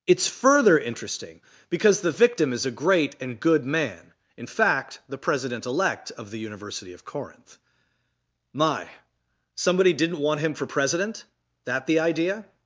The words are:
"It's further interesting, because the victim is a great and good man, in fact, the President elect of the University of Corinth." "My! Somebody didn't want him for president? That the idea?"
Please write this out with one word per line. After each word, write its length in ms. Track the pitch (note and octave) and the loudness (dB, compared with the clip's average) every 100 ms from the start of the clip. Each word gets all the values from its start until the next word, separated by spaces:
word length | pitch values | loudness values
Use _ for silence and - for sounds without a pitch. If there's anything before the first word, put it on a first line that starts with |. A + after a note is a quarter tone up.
| - | 4
"It's 200 | F3+ - | 2 2
further 500 | - C4 C#4+ A3 D#3 | 2 4 6 6 4
interesting, 640 | A#2+ A#2 G#2 - F2+ D#2+ _ _ _ | 2 -8 -10 -10 -12 -16 _ _ _
because 320 | F3 G#3+ F#3+ | 2 4 4
the 100 | F3 | 0
victim 420 | D3 A#3+ A#3 C#3+ | 4 2 4 0
is 140 | A#2+ C3+ | 0 -4
a 60 | |
great 440 | A#2 D#3 F#3 C#3+ - | -2 2 2 0 -4
and 180 | C3 A2+ | -10 -2
good 260 | E3 D#3 C3 | 2 2 2
man, 480 | D#3+ C3+ E2+ - _ _ - | -2 -4 -8 -20 _ _ -14
in 120 | A#2+ | -10
fact, 520 | - G#3+ C#3 - - _ | 0 2 0 -4 -18 _
the 100 | C3+ | -6
President 480 | - C#3+ B2+ A#2+ B2+ | -2 0 -2 -4 -4
elect 460 | C#3+ F#3 G#2+ - | -2 -2 -2 -10
of 200 | - G#2 | -14 -10
the 80 | A2 | -8
University 540 | A2 G#2 G#2 - F#2+ | -8 -10 -10 -12 -12
of 120 | F2 - | -16 -10
Corinth." 520 | D3 F#2+ - _ - _ _ _ _ _ _ _ _ _ | -8 -8 -12 _ -20 _ _ _ _ _ _ _ _ _
"My! 380 | C3 D#3 A#2+ E2+ - _ _ _ _ _ - | 0 0 0 -8 -18 _ _ _ _ _ -2
Somebody 380 | F#3 F3+ F#3 | 0 4 2
didn't 260 | C#3+ E3 E3+ | 2 -2 0
want 220 | D3 D3 | 0 0
him 120 | D#3+ | -2
for 120 | C#3+ | -4
president? 600 | C#3 D3 C#3 E3+ G#3 A3 - _ _ _ | -4 -2 0 0 -4 -8 -18 _ _ _
That 220 | - B2+ C3 | -6 -4 0
the 120 | D#3+ | 2
idea?" 480 | E3 D#3 E3+ G#3+ G3+ _ | 2 0 -2 -4 -10 _